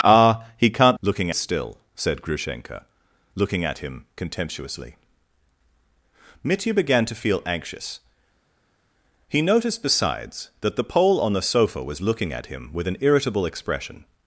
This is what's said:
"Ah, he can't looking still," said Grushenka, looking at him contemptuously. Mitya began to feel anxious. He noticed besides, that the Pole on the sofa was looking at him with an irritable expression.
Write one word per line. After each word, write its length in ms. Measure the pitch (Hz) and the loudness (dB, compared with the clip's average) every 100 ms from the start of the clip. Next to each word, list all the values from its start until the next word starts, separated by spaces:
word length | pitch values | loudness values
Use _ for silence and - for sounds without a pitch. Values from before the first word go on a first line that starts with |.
"Ah, 420 | 101 113 113 113 - _ | 8 8 8 4 -6 _
he 120 | 117 | 0
can't 300 | 110 127 - | 6 4 4
looking 300 | 98 101 87 | -2 -2 -2
still," 440 | 82 - 82 58 53 _ | -4 -2 -4 -4 -12 _
said 280 | - - 69 | -4 -4 -2
Grushenka, 640 | - 73 - 60 - 55 _ _ _ _ _ | -4 -4 -4 -8 -12 -16 _ _ _ _ _
looking 300 | 95 101 95 | -2 -2 0
at 160 | 80 67 | -2 -4
him 260 | 73 - - - | -10 -12 -16 -10
contemptuously. 800 | 85 - 82 - 67 - 60 _ _ _ _ _ _ _ _ _ _ _ _ _ - - | -8 -6 -6 -6 -12 -12 -14 _ _ _ _ _ _ _ _ _ _ _ _ _ -20 -8
Mitya 320 | 139 190 226 | -2 -2 0
began 320 | 208 143 123 113 | 0 4 2 2
to 100 | 113 | -2
feel 260 | 107 95 - | 0 0 0
anxious. 540 | 85 - - - - _ _ _ _ _ _ _ _ _ _ _ _ _ | -6 -6 -12 -14 -14 _ _ _ _ _ _ _ _ _ _ _ _ _
He 140 | 147 | -2
noticed 400 | 165 226 233 - | 2 2 2 -4
besides, 680 | 139 - 85 58 57 - - _ | -2 0 0 -2 -8 -14 -18 _
that 140 | 107 - | -4 -2
the 80 | |
Pole 360 | 113 170 185 185 | 0 2 4 4
on 120 | 107 | 2
the 100 | 98 | 0
sofa 400 | - 123 107 - | 0 2 2 0
was 180 | 65 73 | -8 -4
looking 320 | 101 110 90 | -4 -2 -4
at 140 | 62 - | -6 -10
him 240 | 65 64 | -14 -8
with 160 | 80 85 | -4 -4
an 100 | 92 | 0
irritable 460 | 139 143 131 101 85 | 2 2 2 -2 -2
expression. 600 | - - 69 - - - _ | -4 -6 -6 -6 -16 -20 _